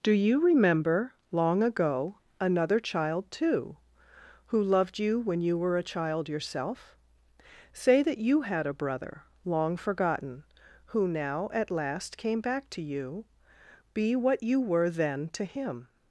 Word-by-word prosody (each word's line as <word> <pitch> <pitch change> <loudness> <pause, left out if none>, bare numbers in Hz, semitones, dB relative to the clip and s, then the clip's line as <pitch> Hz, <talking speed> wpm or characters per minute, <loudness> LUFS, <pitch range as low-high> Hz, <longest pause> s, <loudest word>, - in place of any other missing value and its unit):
"Do 215 - +4
you 215 +7 +4
remember, 200 - +5 0.2
long 170 +2 +3
ago, 175 - 0 0.2
another 185 +2 +3
child, 170 -2 -2
too, 325 +8 -1 0.7
who 225 -2 +2
loved 190 -1 +2
you 215 +2 +1
when 185 -7 -1
you 170 0 +1
were 175 0 +1
a 175 - -1
child 160 -3 -3
yourself? 150 - -6 0.8
Say 255 +2 +5
that 305 -1 0
you 265 +8 +3
had 170 - -2
a 140 - -2
brother, 140 +1 -6 0.2
long 165 0 0
forgotten, 160 -9 -2 0.4
who 210 -5 0
now 155 +3 -3
at 220 -2 -1
last 155 -1 -4
came 225 0 -2
back 255 +4 -3
to 175 - -7
you 145 - -7 0.7
be 220 +3 +1
what 255 +1 +2
you 250 +4 +2
were 170 -8 +2
then 155 -3 -2
to 205 - -4
him. 195 - -7
180 Hz, 150 wpm, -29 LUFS, 160-225 Hz, 0.8 s, remember